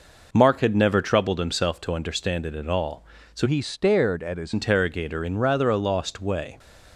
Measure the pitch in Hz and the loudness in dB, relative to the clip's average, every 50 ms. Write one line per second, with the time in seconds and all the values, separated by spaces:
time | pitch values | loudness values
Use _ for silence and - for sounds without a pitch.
0 | _ - - - - - - 113 123 135 131 - 131 113 104 104 104 104 98 101 | _ -20 -20 -20 -20 -2 4 6 6 6 6 4 0 0 4 4 4 4 4 2
1 | 92 - - 107 95 98 95 82 85 85 - - 92 87 82 - - - 85 82 | 2 4 2 2 2 2 -2 -2 -2 -4 -2 -2 -2 -2 -2 -4 -6 -6 -6 -4
2 | 78 85 - - - 95 87 85 80 80 76 78 73 78 90 92 82 73 73 - | -6 -6 -8 -6 -4 -4 -4 -4 -4 -6 -8 -8 -4 -2 -2 -2 -2 -4 -8 -12
3 | - - - - - - _ - - 120 151 147 127 - - - - 190 214 196 | -18 -20 -20 -20 -20 -20 _ -4 -2 0 0 -2 -4 -6 -6 -2 2 2 4 4
4 | 135 104 90 82 80 85 87 87 82 82 - 101 - - 104 95 92 87 85 87 | 2 0 -2 -4 -6 -8 -6 -8 -6 -4 -6 -4 0 2 2 2 2 0 -2 -6
5 | 82 76 76 80 82 85 92 104 123 135 139 135 139 123 110 101 101 98 98 92 | -6 -4 -6 -6 -4 -4 -2 -2 0 0 0 0 2 2 2 2 0 0 0 -2
6 | 85 - - - 92 98 95 85 76 - - - - - - - - - - | -2 -6 -10 -8 -6 -4 -4 -4 -6 -10 -14 -20 -20 -20 -20 -20 -20 -20 -20